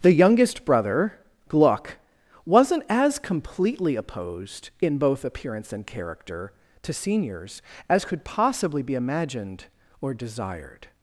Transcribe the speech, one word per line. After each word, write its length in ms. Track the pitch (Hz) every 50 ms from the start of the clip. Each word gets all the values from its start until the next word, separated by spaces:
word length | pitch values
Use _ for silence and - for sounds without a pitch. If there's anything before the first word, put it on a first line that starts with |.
The 120 | - 180 180
youngest 520 | 151 180 196 233 233 247 240 - - -
brother, 480 | - 135 117 104 104 104 143 190 214 - _ _ _ _ _ _
Gluck, 500 | _ - 151 156 135 104 - - - - _ _ _ _ _ _ _ _ - _
wasn't 400 | 165 180 233 277 277 359 311 - -
as 300 | 208 240 277 294 277 -
completely 760 | - - 190 156 - - - - 180 220 269 - 185 160 135
opposed, 760 | 107 - - - 95 90 87 87 87 95 98 - - - - _ _
in 180 | - 165 147
both 260 | 139 147 139 135 131 -
appearance 480 | 127 - - - 135 110 107 110 -
and 140 | 107 104 104
character, 680 | - - - 87 85 80 _ _ - 87 85 92 98 _ _ _ _ _ _
to 100 | - -
seniors 720 | 151 - - 196 208 220 185 117 95 82 87 101 - - _ - - - -
as 180 | - 175 196 -
could 200 | - 185 151 -
possibly 580 | - - - 220 262 254 - 214 170 147 147
be 140 | 127 123 135
imagined 680 | 127 123 127 143 165 170 143 127 120 101 95 95 - - - _ _ _ _ _ _
or 140 | - 135 131
desired. 760 | 117 127 113 107 123 107 95 92 80 69 67 - _ - - _ _